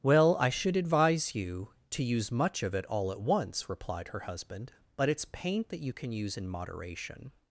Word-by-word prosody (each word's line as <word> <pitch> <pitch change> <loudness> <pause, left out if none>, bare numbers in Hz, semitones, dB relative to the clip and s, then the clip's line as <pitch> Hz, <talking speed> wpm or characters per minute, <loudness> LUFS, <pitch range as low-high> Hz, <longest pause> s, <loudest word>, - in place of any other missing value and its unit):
"Well, 155 +5 +9
I 125 - +5
should 190 +8 +1
advise 160 -3 +4
you 95 0 -5 0.2
to 145 - -1
use 120 -4 0
much 120 +4 +1
of 95 - -2
it 95 -1 -1
all 100 -3 -1
at - - -9
once," - - +1
replied - - -7
her - - -7
husband. 95 +7 -9 0.2
"But 140 0 +3
it's 150 0 0
paint 205 +5 -3
that 180 - -7
you 135 -4 -5
can 130 -3 -7
use 105 -3 -4
in 95 - -6
moderation." 90 -1 -9
125 Hz, 200 wpm, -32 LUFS, 95-155 Hz, 0.2 s, Well